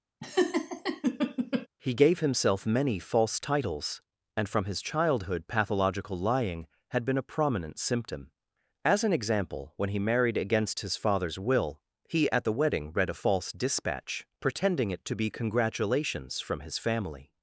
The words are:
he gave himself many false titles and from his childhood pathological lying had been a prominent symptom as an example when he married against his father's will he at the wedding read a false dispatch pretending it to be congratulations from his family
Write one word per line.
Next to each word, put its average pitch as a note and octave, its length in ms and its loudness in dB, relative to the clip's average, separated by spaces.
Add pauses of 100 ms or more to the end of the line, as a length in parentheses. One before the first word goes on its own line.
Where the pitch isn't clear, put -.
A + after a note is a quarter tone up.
(1800)
he B2+ 140 -2
gave D3+ 240 6
himself A#2+ 480 2
many A#2 320 2
false A2+ 400 0
titles A2+ 640 -4 (340)
and G#2+ 100 0
from G#2 180 0
his G2 180 -6
childhood A2+ 640 0
pathological G2 680 0
lying F#2 520 0 (220)
had A#2+ 160 -2
been C3 120 0
a C3 60 0
prominent G#2 560 -2
symptom D2+ 500 -4 (540)
as G#3 220 2
an G3+ 80 4
example G2+ 640 -2
when G2 140 0
he G#2 80 0
married A2+ 360 2
against G#2 460 0
his G2 160 -4
father's F#2+ 420 0
will F#2+ 420 0 (280)
he D#3 220 2
at A#2+ 160 0
the A2 140 0
wedding E2+ 340 0
read F#2 180 2
a - 120 -8
false G2 320 2
dispatch - 720 -4 (140)
pretending C#3+ 540 0
it F2 140 -6
to A2+ 100 -4
be G#2+ 140 0
congratulations A2 1080 -2
from D#2+ 220 -4
his D#2+ 180 -8
family F2+ 540 -4 (100)